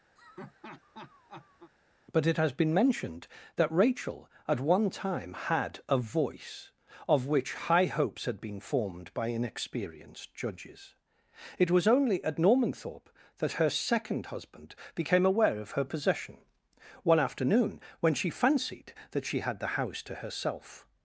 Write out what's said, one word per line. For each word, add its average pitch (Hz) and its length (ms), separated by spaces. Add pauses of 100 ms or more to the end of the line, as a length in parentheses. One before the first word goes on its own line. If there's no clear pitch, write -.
(2000)
But 151 160
it 160 100
has 160 160
been 156 200
mentioned 165 540 (300)
that 156 140
Rachel 160 580 (180)
at 127 140
one 185 280
time 175 440
had 131 540
a 131 100
voice, 123 720 (360)
of 139 200
which 143 260
high 175 320
hopes 139 400
had 110 160
been 104 200
formed 92 520
by 117 140
inexperienced 98 1040
judges. - 600 (640)
It 170 140
was 180 160
only 240 360
at 156 160
Normanthorpe 170 720 (280)
that 151 160
her 160 160
second - 580
husband - 460 (220)
became 180 300
aware 190 340
of 104 120
her 139 120
possession, 147 560 (640)
one 165 160
afternoon 139 640 (180)
when 160 140
she - 160
fancied - 680 (160)
that - 160
she 131 140
had 113 200
the 104 140
house 117 300
to 95 120
herself. - 720 (180)